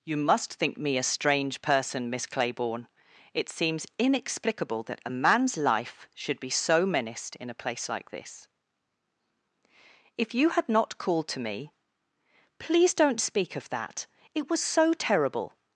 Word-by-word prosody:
"You 155 Hz, 0 st, -4 dB
must 180 Hz, +10 st, +2 dB
think 160 Hz, -4 st, -1 dB
me 140 Hz, -3 st, 0 dB
a 130 Hz, -, -1 dB
strange 140 Hz, -1 st, +1 dB
person, 135 Hz, -3 st, +1 dB
Miss 125 Hz, 0 st, -3 dB
Claiborne. 120 Hz, -2 st, -3 dB, 0.5 s
It -, -, -2 dB
seems 160 Hz, -2 st, -1 dB
inexplicable 225 Hz, -, 0 dB
that -, -, -9 dB
a -, -, -5 dB
man's 220 Hz, -, +4 dB
life 120 Hz, -6 st, 0 dB
should 145 Hz, -3 st, -4 dB
be 130 Hz, -, -8 dB
so 165 Hz, +6 st, +4 dB
menaced 120 Hz, -11 st, -3 dB
in 125 Hz, -, -11 dB
a -, -, -8 dB
place 120 Hz, 0 st, -5 dB
like -, -, -6 dB
this. -, -, -13 dB, 1.7 s
If 230 Hz, +1 st, -2 dB
you 285 Hz, +7 st, +5 dB
had 340 Hz, 0 st, 0 dB
not 225 Hz, -1 st, +2 dB
called 165 Hz, -4 st, -1 dB
to -, -, -4 dB
me" 120 Hz, +5 st, -6 dB, 0.9 s
"Please 345 Hz, +2 st, +4 dB
don't 285 Hz, -8 st, +4 dB
speak 200 Hz, -4 st, -1 dB
of -, -, -8 dB
that! -, -, -6 dB, 0.3 s
It 300 Hz, -3 st, -4 dB
was 335 Hz, -1 st, +1 dB
so 325 Hz, 0 st, +4 dB
terrible!" 330 Hz, -, 0 dB
150 Hz, 155 wpm, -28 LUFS, -, 1.7 s, you